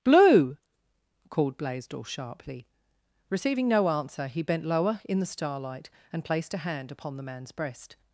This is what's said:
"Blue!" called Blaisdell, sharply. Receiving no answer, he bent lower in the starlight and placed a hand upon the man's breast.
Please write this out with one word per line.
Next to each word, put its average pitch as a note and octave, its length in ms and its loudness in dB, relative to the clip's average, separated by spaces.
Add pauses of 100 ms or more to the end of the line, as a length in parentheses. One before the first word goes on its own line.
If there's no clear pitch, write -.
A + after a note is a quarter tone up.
"Blue!" C4 540 8 (720)
called C#3 280 0
Blaisdell, C3 460 -6
sharply. B2+ 640 -12 (640)
Receiving B3+ 380 0
no G#3+ 200 4
answer, D3 400 -4
he C#3+ 140 -6
bent E3 240 -2
lower E3+ 400 0
in F#3+ 140 0
the F#3 60 0
starlight C#3 640 -8 (240)
and E3 120 -6
placed - 300 -2
a D#3 100 -8
hand C#3+ 260 -8
upon C#3 280 -10
the C3+ 40 -10
man's B2+ 300 -12
breast. - 440 -10 (180)